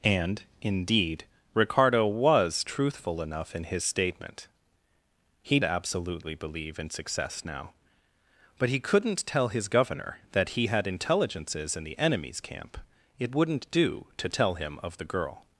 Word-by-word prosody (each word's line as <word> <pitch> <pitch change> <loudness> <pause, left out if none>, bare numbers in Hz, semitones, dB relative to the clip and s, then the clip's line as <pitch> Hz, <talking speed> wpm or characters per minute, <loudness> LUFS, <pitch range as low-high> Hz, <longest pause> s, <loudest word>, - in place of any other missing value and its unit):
And, 100 0 +2 0.2
indeed, 95 -5 +1 0.3
Ricardo 115 +1 +5
was 125 +10 +4
truthful 140 - -2
enough 80 0 -7
in 85 0 -6
his 85 0 -3
statement. 90 -2 -1 0.9
He 145 - +4
absolutely 90 -2 -2
believe 80 0 -8
in 80 0 -7
success - - -4
now. - - -9 0.9
But 125 - +3
he 135 +2 +2
couldn't 205 - +2
tell 130 -5 +1
his 110 -2 -2
governor 120 +4 +1
that - - +2
he 120 0 +1
had 105 -4 +1
intelligences 75 -4 -1
in 80 - -8
the 80 0 -10
enemy's - - 0
camp. - - -13 0.4
It 125 +1 -4
wouldn't 155 -5 +1
do 170 0 +2
to - - -3
tell 90 - +2
him 75 -2 -7
of - - -8
the - - -9
girl. - - -5
100 Hz, 145 wpm, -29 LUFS, 85-125 Hz, 0.9 s, Ricardo